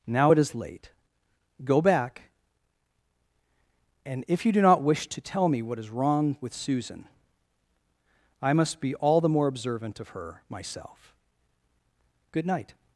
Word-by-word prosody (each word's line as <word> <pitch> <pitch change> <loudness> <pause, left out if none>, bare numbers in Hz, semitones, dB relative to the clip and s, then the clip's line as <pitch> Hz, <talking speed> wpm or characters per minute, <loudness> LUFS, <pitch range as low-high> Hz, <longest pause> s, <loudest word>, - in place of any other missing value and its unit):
Now 135 +7 +5
it 160 - +7
is 145 -5 +1
late; 115 - -12 0.7
go 140 +2 +3
back, 155 -10 +1 1.8
and 130 -2 -8
if 175 +3 -2
you 225 - +3
do 210 - +3
not 185 -5 +7
wish 150 +1 0
to - - -9
tell 185 -2 -1
me 135 -6 -1
what 115 +1 -7
is 110 -1 -12
wrong 145 +4 0
with 125 -6 -11
Susan, 125 -6 -6 1.3
I 135 +1 +1
must 160 0 +1
be 135 -1 -4
all 150 +3 +3
the 165 0 +1
more 150 -2 +2
observant 115 -5 -6
of - - -14
her - - -14
myself. - - -14 1.2
Good 160 +2 -4
night." 185 -4 -5
145 Hz, 150 wpm, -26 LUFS, 125-160 Hz, 1.8 s, it